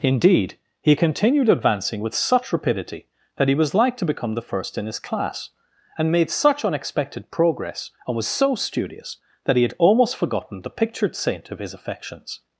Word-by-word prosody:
Indeed, 135 +8 +4 0.2
he 150 -1 +6
continued 215 - +3
advancing 105 - +2
with 110 +1 -5
such 250 -4 +2
rapidity 120 - -3 0.3
that 140 - +1
he 135 - +4
was 155 +2 +1
like 245 +3 +3
to 200 - -3
become 120 -8 -2
the 115 - -3
first 95 -5 -6
in 105 - -4
his 110 - -5
class, - - -5 0.5
and 160 0 +1
made 170 0 +2
such 290 -2 +3
unexpected 145 -6 -3
progress, 165 -1 -1 0.2
and 125 - -2
was 115 -1 -2
so 275 -1 +2
studious, - - -5 0.3
that 135 - +3
he 125 - +5
had 120 - +2
almost 230 +8 +5
forgotten - - -4
the - - -11
pictured 225 0 -1
saint - - -3
of - - -9
his - - -7
affections. - - -10
160 Hz, 180 wpm, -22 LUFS, -, 0.5 s, he